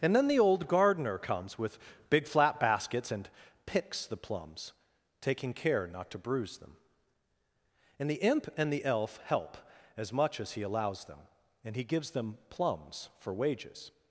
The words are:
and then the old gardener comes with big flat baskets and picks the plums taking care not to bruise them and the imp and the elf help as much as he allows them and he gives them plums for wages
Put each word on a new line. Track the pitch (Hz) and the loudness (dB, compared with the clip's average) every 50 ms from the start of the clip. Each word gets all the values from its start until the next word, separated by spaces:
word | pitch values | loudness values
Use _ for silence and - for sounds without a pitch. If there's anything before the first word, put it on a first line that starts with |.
and | 156 165 202 | 4 6 6
then | 254 285 | 6 6
the | 285 294 262 | 6 6 6
old | 214 196 190 175 165 | 6 6 6 4 2
gardener | - 175 180 196 202 196 170 143 113 95 | 2 4 6 6 6 4 2 0 -2 -2
comes | 92 - - 107 90 90 101 - - | -2 -2 -2 -2 -2 -2 -8 -4 -4
with | 113 107 - - - - - - - _ | -4 -4 -4 -10 -20 -20 -20 -20 0 _
big | 147 156 147 | 2 2 4
flat | - - 156 147 151 - - | 4 4 6 6 6 4 4
baskets | - 113 107 104 - - - 120 120 - | 4 4 4 2 0 -2 -2 -2 -2 -2
and | 117 101 95 - - - - - _ _ _ | -6 -6 -6 -10 -16 -20 -20 -20 _ _ _
picks | - - 196 - - - - - | -2 -2 -2 -2 -2 -10 -10 -8
the | - 110 | -8 -10
plums | 92 - - 107 87 80 78 80 - - - _ _ _ _ _ _ _ _ _ _ | -10 -6 -6 -6 -6 -6 -10 -14 -14 -14 -16 _ _ _ _ _ _ _ _ _ _
taking | - 135 135 - - 127 120 | -2 -2 -2 -2 -4 -8 -8
care | - - 160 143 107 92 | -2 0 0 0 0 -2
not | 85 85 90 90 - | -4 -8 -10 -10 -10
to | - | -12
bruise | 101 - 117 131 131 110 92 - | -10 -4 -2 -2 -2 -2 -6 -10
them | - - 69 65 _ _ _ _ _ _ _ _ _ _ _ _ _ _ _ _ _ _ _ _ _ _ _ _ - | -16 -18 -20 -20 _ _ _ _ _ _ _ _ _ _ _ _ _ _ _ _ _ _ _ _ _ _ _ _ -6
and | 139 147 | -4 -4
the | 156 | -2
imp | - 190 214 294 311 - - - | 2 2 2 2 2 -2 -4 -2
and | - 151 151 147 | -2 0 0 0
the | 143 - | 0 0
elf | 135 123 110 107 110 - - - | 0 0 0 0 -2 -6 -14 -4
help | - 156 101 82 - - - - - - - - - _ | -2 -2 -2 -2 -6 -14 -18 -20 -20 -20 -20 -20 -14 _
as | - 110 - | -8 -6 -4
much | 117 135 151 147 - - | 0 0 0 0 0 -6
as | 107 - - | -8 -6 -6
he | 113 | -6
allows | 104 98 104 110 107 101 98 - - | -4 -2 -2 0 -2 -2 -4 -6 -12
them | - 73 73 73 - _ _ _ _ _ _ - | -16 -18 -20 -20 -20 _ _ _ _ _ _ -12
and | 113 107 | -8 -6
he | 127 123 | -6 -4
gives | 107 160 160 147 - | -2 -2 -2 -2 -2
them | - 131 113 110 107 - _ _ | -4 -4 -4 -4 -8 -12 _ _
plums | - - 180 165 101 80 73 71 - - - - _ | -4 -2 0 0 0 -2 -8 -14 -14 -14 -14 -16 _
for | _ - 104 95 | _ -8 -6 -2
wages | 98 131 151 135 - - - - - - - _ _ _ _ | 0 0 0 0 -2 -8 -14 -14 -16 -18 -18 _ _ _ _